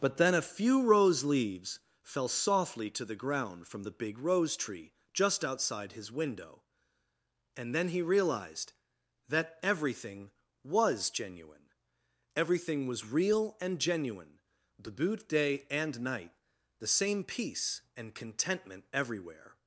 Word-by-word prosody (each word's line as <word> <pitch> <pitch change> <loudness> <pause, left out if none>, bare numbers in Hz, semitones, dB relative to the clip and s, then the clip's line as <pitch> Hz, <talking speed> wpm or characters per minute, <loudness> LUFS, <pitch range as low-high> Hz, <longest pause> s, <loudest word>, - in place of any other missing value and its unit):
But 135 - +1
then 175 +1 +7
a 170 - +5
few 235 +11 +3
rose 200 - +7
leaves 105 -10 0 0.2
fell 130 -3 -3
softly 165 - +1
to 125 - -5
the 110 -1 -7
ground 115 -8 -4
from 100 -2 -10
the 105 +1 -8
big 110 0 -8
rose 165 +2 +2
tree 85 -7 -6 0.2
just 200 -1 +3
outside 105 -6 -2
his 110 -1 -12
window, 140 - -6 0.9
and 120 -1 -7
then 175 +3 +2
he 180 +1 -1
realized 165 - +1 0.6
that 160 +1 0
everything 125 - -2 0.3
was - - +2
genuine. 80 -5 -8 0.7
Everything 165 -3 +1
was 120 -3 -4
real 205 - +2
and 180 -1 -3
genuine; 115 - -2 0.4
the 110 - -13
boot 180 - -2
day 145 -2 +2
and 145 -3 -2
night 120 -10 -5 0.5
the - - -11
same 200 -1 +3
peace 240 - -3
and 110 -2 -12
contentment 110 - -3
everywhere. 120 -10 -5
140 Hz, 135 wpm, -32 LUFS, 110-175 Hz, 0.9 s, then